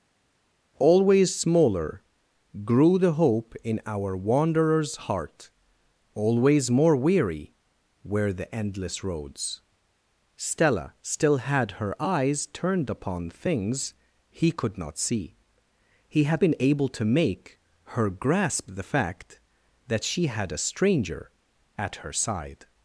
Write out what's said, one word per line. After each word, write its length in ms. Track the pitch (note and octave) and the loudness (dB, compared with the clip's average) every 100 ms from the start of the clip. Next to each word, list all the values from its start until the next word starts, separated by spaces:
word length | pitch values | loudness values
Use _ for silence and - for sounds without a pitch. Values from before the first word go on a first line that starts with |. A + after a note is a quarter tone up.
| _ _ _ _ _ _ _ _ | _ _ _ _ _ _ _ _
Always 540 | C#3+ F#3 G3 G3 F#3 | 6 6 6 6 4
smaller 680 | - E3+ E3+ C#3+ F#2 D#2 - _ _ _ _ _ G2+ | 0 2 4 4 2 -4 -8 _ _ _ _ _ -12
grew 340 | G#2+ A#2+ D#3+ F#3 | 0 4 6 6
the 140 | F3+ | 2
hope 420 | D3+ D#3+ A2 - - | 4 2 2 -2 -10
in 180 | A2+ A2 - | -4 -4 -4
our 300 | G#2 G2 F#2+ | -4 -4 -4
wanderer's 800 | G2 C3 D#3+ D#3+ D#3+ D#3 D3 - | 0 2 2 2 2 2 -2 -8
heart, 520 | - F#2+ D2+ _ - _ _ _ _ _ _ | -6 -4 -6 _ -20 _ _ _ _ _ _
always 560 | G#2 G#2+ A#2+ C3 D3 B2 | -4 0 4 4 4 2
more 260 | B2 E3 C#3 | 2 4 4
weary 560 | D3 F#3+ G#2+ D#2 D#2 _ _ _ _ _ | 2 2 0 -4 -12 _ _ _ _ _
were 300 | F#2+ G#2 G#2 | -4 -2 0
the 200 | F#2+ F2 | -2 -6
endless 500 | A2+ G#2 G2 F2 - | -6 -6 -6 -8 -6
roads. 580 | G2 E2 C#2+ - - - _ _ _ _ _ _ _ | -6 -6 -8 -10 -10 -10 _ _ _ _ _ _ _
Stella 580 | _ - - D#3+ G2+ C#2 _ | _ -10 0 0 0 -6 _
still 340 | - - D3+ C#3 | -12 -2 0 0
had 360 | A#2+ C#3+ A2 | 0 -2 -2
her 220 | - G#2 - | -4 -6 -4
eyes 460 | F3 F3 C3+ C#3+ - | -2 0 0 -2 -8
turned 420 | - F3+ F#3+ A#2+ | -6 -2 -2 -2
upon 400 | - - F2+ E2+ | -6 -6 -6 -8
things 640 | - F#3 C#3 G2 C3+ - _ _ _ _ | -6 -2 -2 -2 -4 -8 _ _ _ _
he 200 | - E3 | 0 0
could 280 | - A#2 G2 | 0 -6 -6
not 180 | D2+ - | -10 -8
see. 380 | - A#2 D2+ _ _ _ _ _ _ _ _ | -4 -4 -6 _ _ _ _ _ _ _ _
He 140 | D#3 | 0
had 200 | D3 D#3+ | 2 2
been 140 | F3+ C#3 | 2 2
able 300 | C3+ D3 C3+ | 2 2 -2
to 140 | - | 0
make 540 | G#2+ C#3 C#3+ F2 - _ _ _ - - | 2 2 2 -2 -12 _ _ _ -10 -2
her 140 | G#2+ | -2
grasp 580 | F#2 B2 F3+ E3+ - - | -2 -2 0 0 -4 -8
the 140 | F#2+ | -12
fact 560 | - C#3+ F2+ - - - _ _ _ _ - | -4 -2 -2 -6 -18 -20 _ _ _ _ -4
that 160 | A2+ | -4
she 240 | - - E3 | -2 -2 -2
had 240 | A2+ F#2+ | -2 -6
a 60 | D2+ | -6
stranger 720 | - - G3 E3+ F2+ C#2 - _ _ _ _ - | -8 0 2 2 -2 -8 -14 _ _ _ _ -8
at 200 | G2+ - | -8 -8
her 160 | D2+ | -10
side. 540 | - - F#2+ D2 - - _ | -6 -4 -6 -8 -16 -20 _